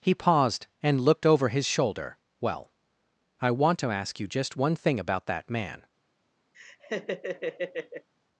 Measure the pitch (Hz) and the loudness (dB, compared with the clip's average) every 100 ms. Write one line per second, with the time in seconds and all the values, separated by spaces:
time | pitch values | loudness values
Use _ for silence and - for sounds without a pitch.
0 | - 180 - 156 127 - - _ 147 139 | 0 2 4 4 4 0 -12 _ 0 4
1 | 127 160 160 151 127 127 127 - 123 87 | 4 4 4 4 4 0 -2 0 0 -2
2 | 71 - _ _ 113 82 58 _ _ _ | -10 -14 _ _ -4 -4 -10 _ _ _
3 | _ _ _ _ 123 123 151 175 127 98 | _ _ _ _ -2 2 2 2 -2 -4
4 | 98 - 101 131 135 - 139 165 165 123 | -6 -8 -6 -4 -4 -2 -2 0 0 -2
5 | 87 95 - 85 - 117 90 64 _ _ | -2 -4 -4 -6 -4 -6 -6 -10 _ _
6 | _ _ _ _ _ _ - - - 208 | _ _ _ _ _ _ -20 -20 -10 -8
7 | - 180 190 180 170 - 175 170 - 120 | -6 -8 -8 -6 -8 -6 -8 -8 -12 -18
8 | _ _ _ | _ _ _